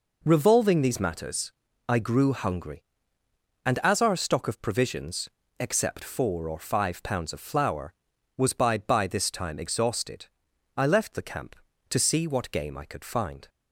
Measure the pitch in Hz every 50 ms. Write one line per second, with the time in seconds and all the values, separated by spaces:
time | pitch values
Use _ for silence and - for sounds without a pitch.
0 | _ _ _ _ _ 147 165 156 139 208 226 240 226 208 180 160 135 131 117 -
1 | 98 85 82 - - 64 - - - - _ _ _ _ _ _ _ - 120 120
2 | 101 - 117 131 139 139 127 - - 101 90 87 80 76 71 - _ _ _ _
3 | _ _ _ _ _ _ _ _ _ _ _ _ _ 127 127 - - 180 202 -
4 | 240 226 185 - - - 165 131 - - 113 _ - - 95 123 127 - - 69
5 | 67 80 87 - - - _ _ _ _ _ _ 123 - - - - - - -
6 | - - - - 131 107 90 82 80 80 80 80 - - - 104 101 90 87 -
7 | _ - 107 90 82 78 - 71 - - - 147 143 117 85 73 69 80 _ _
8 | _ _ _ _ _ _ _ - 131 127 - - 127 117 113 104 - - 127 110
9 | 98 92 - 101 - - - - 92 82 78 73 82 - - - 117 120 117 -
10 | - - - - - _ _ _ _ _ _ _ _ _ _ - 135 143 180 220
11 | 214 - _ - - - - 78 64 - - - _ _ _ _ _ _ - -
12 | - - - 156 165 160 139 123 117 - - 85 73 76 67 69 76 _ - 71
13 | - - - 123 104 80 71 69 - _ _ _ _ _